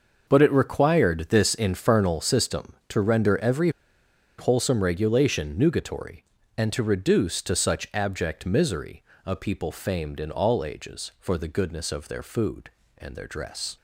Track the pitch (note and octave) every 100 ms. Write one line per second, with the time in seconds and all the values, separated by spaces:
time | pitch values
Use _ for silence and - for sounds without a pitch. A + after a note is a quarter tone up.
0 | _ _ _ C#3 D3 C#3 B2+ - C#3+ E3+
1 | G2 E2 D#2+ A2 F#2+ - G#2 F#2 - A2+
2 | F#2+ D#2+ - B2+ - D2 - - _ A#2
3 | G2+ A2+ G#2 G2 A#2 C3 E3+ - _ _
4 | _ _ _ - - B2 - A#2+ F#2 F2
5 | A2 A#2+ D3 - D2+ D2+ D#3 G#2+ - -
6 | - F2 _ _ _ - A2 - A2 F#2+
7 | B2 G3+ F2+ - - F#2 - E2 - G2+
8 | G2+ F#2+ E2+ - F2+ A2+ E3 D#2+ - -
9 | _ _ - F#2+ - F#2+ D#2 - - F2+
10 | D2+ D2 D#2 D2+ G2+ A#2 D2+ - - -
11 | - _ - E2+ E2 - F2+ D#2+ - D2+
12 | - B1 - A#2+ G2+ - - _ _ _
13 | - - - - B1+ - - -